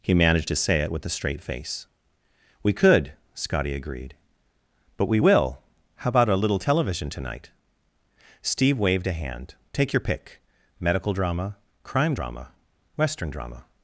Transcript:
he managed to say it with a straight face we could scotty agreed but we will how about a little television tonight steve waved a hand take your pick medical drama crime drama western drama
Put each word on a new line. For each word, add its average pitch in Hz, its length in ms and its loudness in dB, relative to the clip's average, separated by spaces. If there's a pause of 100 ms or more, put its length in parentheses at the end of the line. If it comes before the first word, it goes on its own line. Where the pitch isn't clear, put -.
he - 120 2
managed 82 360 4
to 82 80 -2
say 80 260 0
it 80 100 -2
with 82 140 -6
a 85 40 -6
straight 73 320 -6
face - 460 -10 (760)
we 104 100 2
could 95 400 6 (220)
scotty 71 380 -4
agreed 67 420 -8 (840)
but 101 100 2
we 110 120 2
will 110 440 2 (360)
how - 120 -4
about 120 200 4
a 98 60 4
little 101 240 2
television 95 500 -2
tonight 60 420 -10 (920)
steve 135 360 0
waved 95 300 2
a 90 60 -2
hand 67 420 -8 (180)
take 143 200 0
your 185 80 2
pick - 400 -6 (380)
medical 92 340 0
drama 92 440 -2 (260)
crime 147 320 -2
drama 62 380 -8 (460)
western 147 340 -2
drama 60 340 -10 (180)